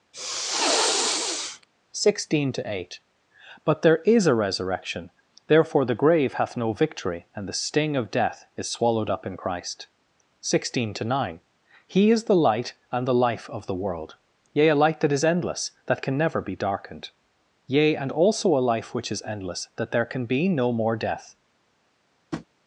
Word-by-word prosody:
Sixteen 155 Hz, -9 st, +1 dB
to -, -, -6 dB
eight -, -, -8 dB, 0.6 s
But 155 Hz, -1 st, +1 dB
there 165 Hz, -1 st, +6 dB
is 215 Hz, -5 st, +6 dB
a -, -, +6 dB
resurrection, 95 Hz, -4 st, -3 dB, 0.4 s
therefore 155 Hz, -2 st, +5 dB
the 125 Hz, -1 st, -1 dB
grave 145 Hz, +1 st, +4 dB
hath -, -, -2 dB
no 115 Hz, -2 st, -1 dB
victory, 100 Hz, -, -3 dB
and 100 Hz, -3 st, -9 dB
the -, -, -8 dB
sting 150 Hz, -1 st, 0 dB
of 115 Hz, -7 st, -3 dB
death -, -, -1 dB
is -, -, -6 dB
swallowed 115 Hz, -3 st, 0 dB
up -, -, -4 dB
in -, -, -7 dB
Christ. -, -, -7 dB, 0.5 s
Sixteen 115 Hz, -5 st, -1 dB
to 125 Hz, -, -6 dB
nine 120 Hz, -10 st, -2 dB, 0.5 s
He 205 Hz, +4 st, +4 dB
is 230 Hz, -1 st, +3 dB
the 210 Hz, -, +4 dB
light 125 Hz, -7 st, +2 dB, 0.2 s
and 125 Hz, +1 st, -2 dB
the 130 Hz, -, +2 dB
life 120 Hz, -2 st, +1 dB
of 110 Hz, -2 st, -11 dB
the 100 Hz, -, -4 dB
world; 90 Hz, -4 st, -6 dB, 0.4 s
yea, 150 Hz, +2 st, +5 dB
a 155 Hz, -, +5 dB
light 155 Hz, +1 st, +3 dB
that 155 Hz, -2 st, +2 dB
is 140 Hz, -, 0 dB
endless, 170 Hz, +3 st, 0 dB
that 130 Hz, -1 st, -1 dB
can 135 Hz, 0 st, -2 dB
never 160 Hz, +1 st, 0 dB
be 95 Hz, -3 st, -8 dB
darkened; -, -, -6 dB, 0.6 s
yea, 155 Hz, +3 st, +4 dB
and 135 Hz, -3 st, -5 dB
also 195 Hz, -1 st, +3 dB
a 125 Hz, -, +1 dB
life 115 Hz, -3 st, -1 dB
which 120 Hz, -1 st, -4 dB
is 105 Hz, -, -5 dB
endless, 95 Hz, -5 st, -8 dB
that 115 Hz, -1 st, -5 dB
there 120 Hz, -1 st, +1 dB
can 125 Hz, 0 st, -6 dB
be 135 Hz, +11 st, +1 dB
no 125 Hz, -8 st, +1 dB
more 115 Hz, 0 st, 0 dB
death. -, -, -6 dB
130 Hz, 165 wpm, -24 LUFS, 110-155 Hz, 0.6 s, there